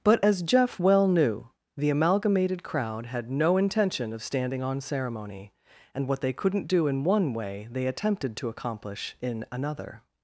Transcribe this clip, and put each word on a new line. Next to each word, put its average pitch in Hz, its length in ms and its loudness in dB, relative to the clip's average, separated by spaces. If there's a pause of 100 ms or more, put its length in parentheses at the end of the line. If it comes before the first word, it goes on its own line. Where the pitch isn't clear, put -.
But 214 200 6
as 202 180 4
Jeff 247 400 2
well 196 280 6
knew, 139 420 2 (260)
the 147 140 0
Amalgamated 185 720 2
crowd 113 440 -4
had 120 220 -4
no 156 280 2
intention 190 560 0
of 113 100 -8
standing 127 380 -2
on 135 180 -2
ceremony, 110 720 -6 (420)
and 135 140 -2
what 135 140 0
they 131 100 0
couldn't 190 360 -2
do 170 200 2
in 135 160 0
one 180 300 2
way 104 360 -6
they 127 160 -4
attempted 131 520 -2
to 127 100 -4
accomplish 110 720 -8
in, 117 320 -4
another. 123 500 -6 (220)